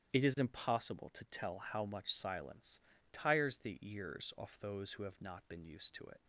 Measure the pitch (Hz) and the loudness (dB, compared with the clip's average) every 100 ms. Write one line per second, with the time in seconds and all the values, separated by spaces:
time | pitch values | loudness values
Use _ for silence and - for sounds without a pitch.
0 | _ 135 139 127 127 - - 117 - 92 | _ 6 6 6 2 2 2 2 2 -4
1 | - - - - 98 90 - 107 104 101 | -8 -10 -8 -4 -2 -4 -2 0 0 0
2 | - - 98 92 69 - - - - - | 2 2 4 0 -4 -6 -6 -6 -10 -20
3 | _ - 151 151 143 123 117 87 104 104 | _ 0 4 6 4 0 -6 -4 -6 -4
4 | 87 65 - - 101 - 104 101 98 - | -4 -4 -6 -6 -10 -6 -4 -2 -2 -4
5 | 101 - 95 90 _ 85 82 78 - - | -6 -6 -8 -8 _ -10 -10 -6 -6 -6
6 | - - | -10 -12